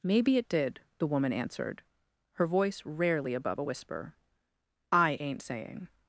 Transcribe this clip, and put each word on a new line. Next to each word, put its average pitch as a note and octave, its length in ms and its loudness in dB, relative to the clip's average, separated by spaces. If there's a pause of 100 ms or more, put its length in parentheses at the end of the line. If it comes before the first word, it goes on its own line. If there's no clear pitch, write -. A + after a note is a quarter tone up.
"Maybe A#3 340 4
it A#3+ 120 0
did," C#3+ 300 0 (180)
the E3 100 0
woman C#3 260 2
answered, - 500 -4 (500)
her E3+ 140 0
voice G3 380 0
rarely D3+ 480 0
above B2 260 -2
a C#3+ 60 -4
whisper. B2+ 540 -6 (760)
"I E3+ 280 4
ain't C#3+ 220 -6
saying." - 500 -10 (200)